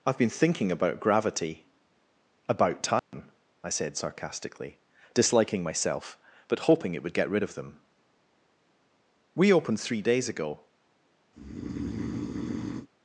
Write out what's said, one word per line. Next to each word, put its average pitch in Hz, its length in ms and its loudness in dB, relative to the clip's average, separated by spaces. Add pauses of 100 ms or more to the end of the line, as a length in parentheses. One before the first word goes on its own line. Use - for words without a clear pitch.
"I've 135 120 2
been 113 140 4
thinking 160 400 2
about 82 280 0
gravity" 101 680 0 (840)
"About - 320 2
time," - 500 -4 (320)
I 87 60 -8
said 78 300 -6
sarcastically, - 840 -10 (360)
disliking 110 480 4
myself 78 560 -4 (280)
but - 220 0
hoping 110 240 4
it 67 80 -6
would 87 140 -8
get 80 140 0
rid 101 140 0
of 98 140 -4
them, 69 260 -12 (1600)
"we 196 160 6
opened 123 260 2
three 110 220 -4
days 117 260 2
ago." 78 400 -6 (2500)